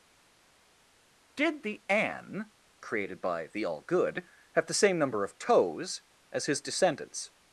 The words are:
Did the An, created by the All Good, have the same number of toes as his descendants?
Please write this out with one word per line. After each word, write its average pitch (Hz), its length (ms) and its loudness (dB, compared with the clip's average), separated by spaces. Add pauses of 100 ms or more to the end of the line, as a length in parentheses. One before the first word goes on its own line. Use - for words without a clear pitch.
(1400)
Did 302 280 0
the 214 240 -6
An, 165 640 -2 (280)
created 95 400 -4
by 82 280 -2
the 107 160 -6
All 80 180 -4
Good, 165 420 0 (300)
have - 140 2
the 160 60 -6
same 185 260 4
number 117 240 0
of - 140 -8
toes 123 640 2 (300)
as - 140 -4
his 143 160 -2
descendants? - 720 -2 (200)